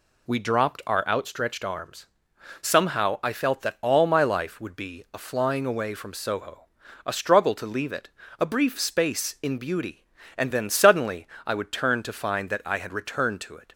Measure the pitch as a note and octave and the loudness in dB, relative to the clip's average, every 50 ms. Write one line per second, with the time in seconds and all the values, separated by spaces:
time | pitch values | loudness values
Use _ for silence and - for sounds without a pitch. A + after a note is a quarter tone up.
0 | _ _ _ _ _ - A#2+ A#2+ G2+ A2+ A2+ A#2+ C3 D3 - - - - A2 F#2+ | _ _ _ _ _ -2 -2 -2 0 2 2 2 2 2 0 -6 -4 0 0 0
1 | - - G#2 B2+ - - - - A#2+ A#2+ - - - G2 F2+ E2+ E2+ - - - | 2 2 0 0 -2 -6 -6 -4 -4 -4 -4 -6 -6 -6 -6 -8 -10 -14 -18 -20
2 | - _ _ _ _ _ _ _ - - - - - - F3+ D#3+ F#3 E3+ - A2+ | -20 _ _ _ _ _ _ _ -20 -20 -18 -10 -2 4 4 6 4 4 0 2
3 | G#2 G2 G#2+ - - B2 A#2 - - C3+ C3+ - - A2 - _ - B2 C3 D3+ | 2 2 0 0 -4 -6 -4 0 0 0 0 0 -2 -4 -4 _ 0 4 6 6
4 | E3 E3 D#3+ D#3+ D3+ B2 G2+ F2 E2+ - - - A2 G2+ F2 - G2+ F#2 F2 E2 | 6 6 6 4 6 4 2 0 -2 -4 -8 -12 -12 -12 -8 -8 -10 -10 -10 -14
5 | - _ - G#2+ - - - B2+ B2+ C3 C3+ C3+ C3+ C3 A#2 A2+ G#2+ G#2+ G#2+ - | -16 _ -16 -16 -12 -4 0 0 2 2 0 0 -2 -2 -2 -2 -4 -4 -6 -8
6 | - G#2 F#2 - - A2 G#2 F#2+ - F2 D#2+ - - _ _ _ _ - - - | -10 -12 -12 -6 -4 -4 -4 -4 -6 -12 -18 -20 -20 _ _ _ _ -20 -20 -10
7 | - - B2 - - - E3+ G3+ G3 - G#2+ - A#2+ G#2+ G#2+ B2+ C#3+ C#3 G2 E2+ | -8 -6 -6 -4 2 6 6 6 6 4 -2 -2 -6 -4 -4 -4 -4 -4 -6 -10
8 | - - _ _ - - - _ E3+ D#3+ A3 B3+ D4 B3+ - - - - - F3 | -10 -14 _ _ -20 -20 -4 _ -2 -2 2 0 0 0 0 -4 -6 0 0 0
9 | E3+ D#3 - - - - - _ - C#3 C3+ A#2+ B2 D3 F3+ F3 C#3 F#2+ - _ | 0 2 -2 -4 -6 -6 -8 _ -4 -4 -4 -4 -4 -4 -4 -4 -4 -6 -10 _
10 | _ _ _ _ - - - - B2+ B2+ A#2+ A#2+ A2 G2+ - - - G3+ G#3 D#3+ | _ _ _ _ -20 -16 -4 -4 -4 0 0 -2 -2 -2 2 8 8 8 8 8
11 | B2 G#2+ F#2 E2+ E2 _ - - - - A2+ G#2 G2+ - - - - C3 B2 A#2+ | 0 -4 -6 -8 -10 _ -20 -12 -6 -4 -4 -4 -4 -6 -6 -2 0 0 0 0
12 | A2 - A2 - - G#2 G2+ G2 G2 F#2 G#2 G#2 - F2 G2 F#2+ E2+ G2 F#2 G#2 | -4 -8 -10 -6 -4 -2 -2 -2 -2 -4 -4 -6 -2 -4 -4 -4 -4 -6 -8 -8
13 | - - - - C3 A#2 G#2 F#2 - - D#2+ - - - - | -8 -6 -4 -2 -2 -2 -2 -6 -10 -14 -16 -20 -20 -20 -20